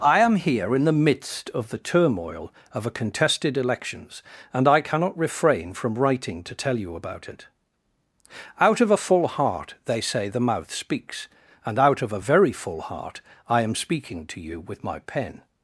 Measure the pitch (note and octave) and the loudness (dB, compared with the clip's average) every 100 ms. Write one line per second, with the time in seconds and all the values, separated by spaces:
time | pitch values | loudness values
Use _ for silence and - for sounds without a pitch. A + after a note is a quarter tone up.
0 | D3 F3 A#3 G#3 E3 A#2 F#2 C3 D3+ D3+ | 6 6 6 4 2 0 2 2 4 4
1 | D#3 - - - - C3+ A2+ A#2+ - F3 | 4 2 -2 -12 -6 -6 -6 -8 0 4
2 | E3+ G2 E2+ E2 E2 _ _ A#2+ A2+ - | 4 2 -6 -10 -12 _ _ -6 -6 -4
3 | A2 - D#3 - D#3+ C3 B2 A#2+ - - | -6 0 0 2 0 0 -2 -2 -6 -14
4 | F2+ - - - - B2 C3+ D3+ D3 D#3 | -16 -20 -20 -20 -6 2 6 6 4 0
5 | F3+ E3 D#3+ - E3 G#2+ E2+ F2+ A#2+ A2 | 0 -2 -4 2 2 2 -2 -6 -4 0
6 | C3+ C3 - F2 F2+ - C#3 B2 F#2 E2 | 2 0 -4 -10 -12 -6 -4 -4 -4 -8
7 | F2+ - - - - _ _ _ _ _ | -10 -10 -14 -18 -20 _ _ _ _ _
8 | _ _ _ - - - F#3+ G#3+ A3+ G#3 | _ _ _ -20 -20 2 2 4 4 2
9 | - F3+ D3+ - C3+ F2 - - - A#2 | 4 2 2 0 -2 -2 -10 -12 -4 -4
10 | - B2 G2+ A#2+ B2 G2+ - - - C#3+ | -2 -2 -2 0 0 0 -6 -12 -6 -6
11 | - - - _ _ _ - G#2+ C#3 F#3+ | -6 -14 -14 _ _ _ -6 4 4 4
12 | A#2 G#2 F#2+ E3 E3+ G2+ G2+ D#2+ - E2 | -2 -4 2 4 4 0 -10 -10 -10 -10
13 | F2+ - _ - - A#2 A2 A#2 - E3 | -12 -14 _ -20 0 0 0 -4 -4 -6
14 | - F2 D#2 - D#2+ E2 F#2 G2 - D2+ | -6 -12 -12 -14 -12 -12 -12 -10 -8 -10
15 | - D3 G2 C#2+ _ _ | -8 -8 -8 -12 _ _